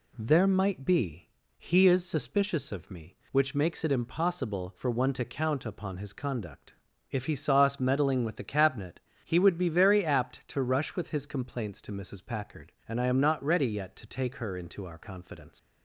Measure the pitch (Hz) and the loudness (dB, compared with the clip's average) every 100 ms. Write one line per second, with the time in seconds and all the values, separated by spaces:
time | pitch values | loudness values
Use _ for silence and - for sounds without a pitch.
0 | _ - 113 160 196 185 196 180 131 180 | _ -10 4 4 6 4 2 0 2 2
1 | 92 78 _ _ _ _ - 180 190 180 | 2 -6 _ _ _ _ 2 6 6 6
2 | - 156 - 202 196 151 - 92 - 90 | 2 -2 0 -2 0 -2 -2 -6 -8 -12
3 | 78 _ _ 135 135 143 160 - 156 131 | -12 _ _ 0 2 0 0 0 0 0
4 | 120 - 170 - 113 98 90 - 127 117 | -2 -2 -2 -2 -4 -4 -6 -4 -2 0
5 | 131 131 120 - 160 143 113 - 104 92 | 0 0 -6 -2 -2 -2 -4 -6 -8 -6
6 | 101 - 143 131 85 71 - _ _ _ | -8 -6 -4 -4 -6 -14 -20 _ _ _
7 | _ 135 131 147 - 139 139 - 127 139 | _ -4 -2 -2 2 4 4 2 0 2
8 | 139 131 117 - 101 151 156 127 90 - | 2 0 -2 -6 -4 2 2 0 -10 -12
9 | _ _ - 170 190 165 180 160 190 208 | _ _ -2 4 4 4 0 4 4 4
10 | 165 139 123 - - 143 127 131 151 - | 4 2 0 -8 -6 -2 0 0 0 -4
11 | - 151 - 135 127 123 107 95 - 101 | -4 -4 -2 -4 -4 -4 -4 -6 -8 -6
12 | 95 98 - 113 104 - 73 _ - 113 | -6 -10 -6 -6 -6 -14 -18 _ -6 0
13 | 123 131 143 156 139 175 127 104 95 - | 2 4 2 2 0 0 2 -2 -6 -12
14 | - - 127 - 110 92 87 - 90 82 | -12 -4 -4 -2 -6 -4 -6 -8 -8 -10
15 | - 92 - 85 76 - _ _ | -10 -12 -10 -14 -12 -16 _ _